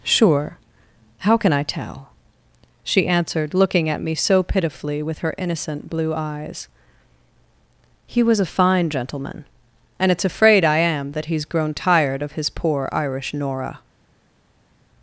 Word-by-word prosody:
"'Sure, 150 -9 +3 0.6
how 220 - +4
can 200 -7 +2
I 140 0 +1
tell?' 150 - -8 0.7
she - - +2
answered, 165 -3 0
looking 185 -3 +3
at 155 - -2
me 160 0 -3
so 190 +4 +3
pitifully 150 -5 -3
with 160 0 -6
her 160 -2 -3
innocent 160 -5 -5
blue 160 -1 -2
eyes. 155 -1 -7 1.4
'He 240 - +1
was 230 -2 +3
a 195 - +2
fine 180 -1 +2
gentleman, 140 +1 -7 0.5
and 190 0 +3
it's 180 +2 0
afraid 205 0 +6
I 155 0 +4
am 155 -4 0
that 155 +1 -5
he's 155 -1 -3
grown 155 -1 -2
tired 145 -5 +2
of 145 0 -8
his 155 -1 -2
poor 145 -5 -2
Irish 135 -2 -3
Nora.' 135 -2 -5
160 Hz, 145 wpm, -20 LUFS, 145-180 Hz, 1.4 s, afraid